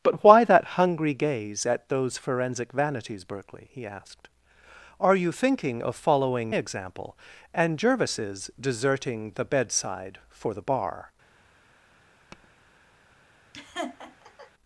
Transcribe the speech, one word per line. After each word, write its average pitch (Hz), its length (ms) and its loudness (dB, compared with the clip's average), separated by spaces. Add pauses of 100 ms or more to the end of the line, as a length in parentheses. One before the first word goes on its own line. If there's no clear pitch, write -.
"But 160 200 0
why 220 220 10
that - 320 4
hungry 160 360 2
gaze 110 520 -4
at 120 240 -2
those 131 280 -2
forensic 127 540 -4
vanities, 123 520 -6
Berkeley?" - 460 -14
he 123 160 -14
asked. - 440 -16 (720)
"Are 190 160 6
you 175 160 2
thinking 156 520 0
of 120 120 -2
following 131 640 0
example 101 600 -8 (380)
and 165 260 0
Jervis's 123 800 -2
deserting 120 760 -2
the 123 120 -6
bedside 98 760 -4 (120)
for - 240 -6
the 98 80 -12
Bar?" 104 500 -4 (3500)